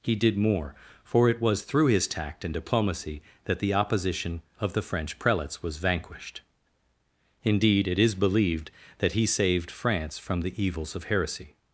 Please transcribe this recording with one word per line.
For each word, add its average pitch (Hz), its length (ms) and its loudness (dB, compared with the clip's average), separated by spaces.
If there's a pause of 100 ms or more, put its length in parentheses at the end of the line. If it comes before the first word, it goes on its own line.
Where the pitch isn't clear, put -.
He 113 120 2
did 107 220 2
more, 101 380 0 (280)
for 120 260 4
it 117 120 -2
was 107 200 0
through 151 260 0
his 104 200 4
tact 76 360 -8
and 82 100 -4
diplomacy 82 680 -2 (240)
that 92 140 -2
the 98 140 0
opposition 92 680 -2 (180)
of 98 140 -2
the 107 80 0
French 80 380 -6
prelates 101 420 0
was 80 160 -6
vanquished. - 640 -4 (1040)
Indeed, 101 440 4
it 92 120 0
is 107 160 4
believed 92 560 2 (280)
that 87 140 2
he 110 120 2
saved 90 460 0
France 82 460 -4
from 87 240 -2
the 90 200 -4
evils 87 340 -4
of 90 100 -8
heresy. 87 500 -4 (180)